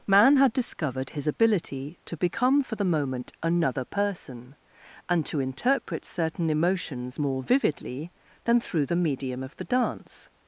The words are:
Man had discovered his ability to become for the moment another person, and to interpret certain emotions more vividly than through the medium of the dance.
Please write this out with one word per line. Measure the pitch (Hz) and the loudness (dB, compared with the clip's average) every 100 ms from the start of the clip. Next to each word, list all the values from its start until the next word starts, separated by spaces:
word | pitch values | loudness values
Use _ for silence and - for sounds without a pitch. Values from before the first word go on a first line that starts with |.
| - | 4
Man | 196 240 285 | 6 6 6
had | 262 | 4
discovered | 262 - - 147 131 131 | 2 -4 -2 -2 -2 -4
his | 151 143 | -2 -2
ability | - 226 196 - 135 139 - | 2 2 2 -2 -8 -8 -10
to | - 160 | -10 -2
become | 180 - 254 285 | -2 0 2 2
for | 262 | 0
the | 208 | -2
moment | 190 160 139 127 - _ | 2 2 0 -2 -6 _
another | 165 175 160 147 | 0 2 2 0
person, | 127 - 202 180 - 123 123 139 _ - - - - | -4 -2 -2 -2 -10 -12 -12 -20 _ -20 -20 -20 -2
and | 175 147 | 0 0
to | 151 | -2
interpret | 135 131 247 277 - 170 | -2 0 0 0 -2 -8
certain | - - 160 - 160 | -6 -2 -2 0 0
emotions | 151 170 185 - 123 123 - | 2 2 0 -4 -6 -6 -2
more | 143 131 | -2 -2
vividly | 131 262 - - 120 127 165 _ _ _ | 2 2 2 -2 -8 -6 -8 _ _ _
than | - 233 | 2 2
through | - 165 | 2 -2
the | 139 | 2
medium | 175 170 135 131 127 | 2 2 0 -2 -4
of | 131 - | -6 -10
the | |
dance. | 175 254 208 101 - - - _ | -2 0 0 -4 -12 -18 -18 _